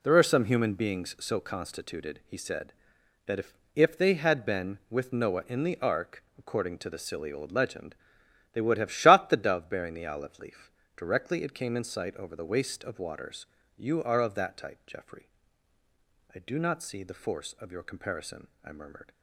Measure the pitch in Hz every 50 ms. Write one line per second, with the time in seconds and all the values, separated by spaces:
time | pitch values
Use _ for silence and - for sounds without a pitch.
0 | - 135 156 175 160 - - 135 113 101 127 117 117 110 98 92 110 104 95 90
1 | 85 - - - - - 117 98 - - 107 92 82 - - 90 82 - - 82
2 | 78 78 71 - - _ - 87 - - 90 76 - - _ _ _ _ _ _
3 | _ _ _ _ _ - 101 95 - - _ _ _ _ _ 147 156 160 - -
4 | 180 196 190 156 156 165 156 131 104 - 104 95 92 95 101 - _ _ 113 127
5 | 123 - 127 120 120 107 90 90 - - 120 127 151 175 180 - 127 123 85 80
6 | 87 - - - _ _ _ - - - - 110 90 87 87 - - 95 80 80
7 | - - - 76 76 76 71 71 76 73 90 123 131 - - - - - - _
8 | _ _ _ _ _ _ _ _ _ _ _ 117 110 117 113 104 110 92 - -
9 | - 156 185 185 - - 160 117 98 104 92 87 80 - 101 92 87 85 82 82
10 | 85 80 73 73 71 71 - - - - - - - _ _ _ _ _ _ -
11 | 87 85 104 131 - - 175 165 156 143 - - 127 120 117 120 113 - - 104
12 | 87 98 - - 98 82 82 80 85 80 104 131 131 - - - - 131 110 -
13 | 92 82 76 - - - - - - _ _ _ _ _ _ - 104 127 160 160
14 | - 120 117 120 120 110 98 101 92 87 - - - 71 - _ _ - - -
15 | - - - - - _ _ _ _ _ _ _ _ _ _ _ _ _ _ _
16 | _ _ _ _ _ _ - 92 90 - 123 151 165 175 165 170 - - - 98
17 | 95 90 95 - - 117 92 73 - - - - - 90 87 87 80 - - 87
18 | - 107 90 76 - - 76 76 - _ _ _ - 76 76 76 73 71 71 -
19 | - - _ _